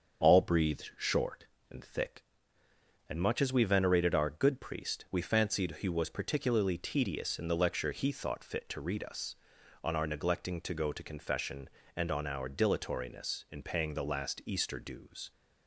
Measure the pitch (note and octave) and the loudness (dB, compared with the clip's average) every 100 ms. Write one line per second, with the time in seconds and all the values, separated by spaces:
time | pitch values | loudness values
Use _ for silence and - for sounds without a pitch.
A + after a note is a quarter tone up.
0 | _ _ D#2+ F2+ - E2+ D#2 C#2+ - - | _ _ 8 8 8 4 4 0 -8 -6
1 | - D#2 A#1+ - - _ _ B1+ - - | 0 0 0 -6 -20 _ _ -16 -8 -4
2 | - - _ _ _ _ _ _ _ _ | -4 -6 _ _ _ _ _ _ _ _
3 | _ D#2 F#2+ A#2+ C3+ B2+ G2+ G2 F#2 F2+ | _ 0 0 2 2 2 4 4 6 4
4 | E2+ E2 D2+ D2+ C#3 C3+ - - - - | 4 2 0 2 2 2 -8 -8 -6 -8
5 | - F#2 - A2 G#2+ - F2+ D#2 F#2+ E2+ | -4 -4 0 0 2 0 -2 -2 -2 0
6 | D#2+ - G2 D3 B2+ A#2 F#2+ F2 - D3 | -2 -2 -2 -2 2 2 2 0 -2 -2
7 | A2+ D2+ - - E2 E2+ F2 - D2+ - | 0 -2 -6 -4 0 2 2 2 -4 -2
8 | - - C#2+ A#1+ - - - - D2 G#2 | -4 -2 -6 -6 -6 -8 -6 -6 -4 -4
9 | - - - - _ - - - D2 D#2+ | -6 -8 -10 -12 _ -20 -20 -6 -2 0
10 | D#2 D2+ E2+ F2 - E2+ - D#2+ D2+ D2 | 0 0 0 0 -2 -6 -4 -2 -2 -4
11 | D#2 D2+ - C2+ - C#2 C2+ - - - | -8 -10 -4 -4 -4 -8 -12 -18 -12 -4
12 | E2+ D2 D2 C#2 C2+ C2+ G#2+ E2+ - C2+ | -2 0 -2 -4 -6 0 2 2 -2 -4
13 | B1+ G#1+ - - - D#2 - F2 D#2+ D2 | -4 -8 -8 -10 -10 -12 -4 -2 -2 -2
14 | C#2+ C#2 C#2 - - F#2+ - B1 A#1+ A1+ | -2 -2 -4 -8 -6 -4 -4 -6 -10 -12
15 | - - - _ _ _ | -14 -16 -16 _ _ _